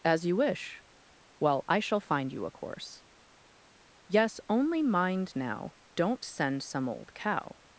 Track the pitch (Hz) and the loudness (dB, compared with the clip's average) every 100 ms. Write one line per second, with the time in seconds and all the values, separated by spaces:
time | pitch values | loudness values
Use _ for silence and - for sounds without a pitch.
0 | 165 160 175 185 277 - - - - - | 4 2 2 2 2 0 -8 -14 -20 -20
1 | - - - - 151 139 - 196 - 208 | -20 -20 -20 0 2 2 2 0 2 -2
2 | - 143 131 127 82 - - - - - | 0 0 0 -4 -8 -8 -10 -10 -14 -18
3 | - - - - - - - - - - | -20 -20 -20 -20 -20 -20 -20 -20 -20 -20
4 | - 202 220 - - 220 294 330 294 180 | 2 4 4 -2 0 2 2 2 2 2
5 | 185 185 190 131 127 107 - - - - | 2 0 -2 -4 -4 -4 -8 -14 -8 -2
6 | 175 254 - - 139 135 - 139 127 58 | 0 0 -8 -2 -2 -2 -4 -4 -4 -6
7 | - - 214 175 - - - | -10 -6 -2 -2 -4 -18 -20